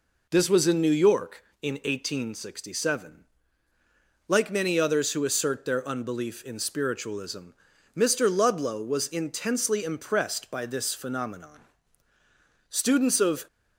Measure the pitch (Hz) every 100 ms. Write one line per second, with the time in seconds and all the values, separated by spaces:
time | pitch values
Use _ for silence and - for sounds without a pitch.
0 | _ _ _ 175 175 190 160 170 160 151
1 | 190 170 - - _ _ 147 139 143 135
2 | - 139 113 107 104 - - 92 160 139
3 | 85 80 _ _ _ _ _ _ _ _
4 | _ _ - 196 214 196 190 165 156 151
5 | 143 151 143 - 147 131 - 127 131 127
6 | 117 120 120 104 135 110 - 147 135 117
7 | 113 104 95 98 87 _ _ _ _ -
8 | 247 - 233 185 233 185 135 107 110 143
9 | - 165 160 - 220 247 - 208 165 156
10 | - 214 123 - - 127 120 127 - -
11 | 131 127 120 95 151 151 _ _ _ _
12 | _ _ _ _ _ _ _ - 233 269
13 | 254 - 185 156 - _ _